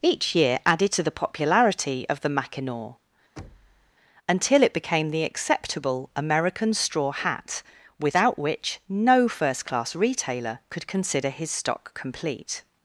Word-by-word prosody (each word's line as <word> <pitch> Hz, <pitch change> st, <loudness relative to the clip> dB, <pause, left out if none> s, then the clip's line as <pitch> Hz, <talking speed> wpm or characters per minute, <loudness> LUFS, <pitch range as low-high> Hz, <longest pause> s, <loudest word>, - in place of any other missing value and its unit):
Each 350 Hz, +2 st, +2 dB
year 130 Hz, -8 st, +4 dB
added 185 Hz, +4 st, +4 dB
to 180 Hz, -, +2 dB
the 155 Hz, -, -3 dB
popularity 155 Hz, -, +2 dB
of 140 Hz, -, -2 dB
the 150 Hz, -, 0 dB
Mackinaw, 130 Hz, -5 st, -5 dB, 1.3 s
until 250 Hz, +10 st, +5 dB
it -, -, +6 dB
became 160 Hz, -1 st, 0 dB
the 160 Hz, +1 st, -1 dB
acceptable 140 Hz, -, -2 dB
American 160 Hz, +9 st, +1 dB
straw 150 Hz, -9 st, 0 dB
hat, -, -, -3 dB, 0.4 s
without 180 Hz, +11 st, +3 dB
which 150 Hz, +2 st, -3 dB
no 240 Hz, +6 st, +5 dB
first 150 Hz, -, -2 dB
class 120 Hz, +6 st, -3 dB
retailer 130 Hz, -, -1 dB
could 170 Hz, -, -9 dB
consider 150 Hz, -8 st, -1 dB
his 155 Hz, +4 st, -7 dB
stock -, -, -3 dB
complete. -, -, -7 dB
155 Hz, 130 wpm, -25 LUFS, 140-195 Hz, 1.3 s, it